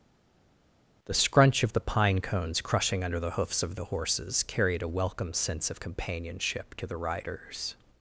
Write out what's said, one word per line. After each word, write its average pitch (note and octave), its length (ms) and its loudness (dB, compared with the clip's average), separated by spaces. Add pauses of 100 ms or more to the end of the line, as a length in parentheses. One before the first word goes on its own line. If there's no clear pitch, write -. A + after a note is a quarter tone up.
(1040)
The G2+ 80 -4
scrunch - 500 6
of A#2 100 0
the A2+ 60 2
pine G2+ 400 2
cones E2+ 420 -2
crushing G2 420 0
under F2 140 -2
the E2+ 140 -2
hoofs - 340 0
of F2 120 -4
the F2+ 100 -6
horses - 580 0
carried F2+ 380 2
a E2 60 -2
welcome F2+ 440 -2
sense - 400 -2
of - 100 -10
companionship - 960 -6
to F#2 100 -6
the F#2 100 -6
riders. - 800 -6 (260)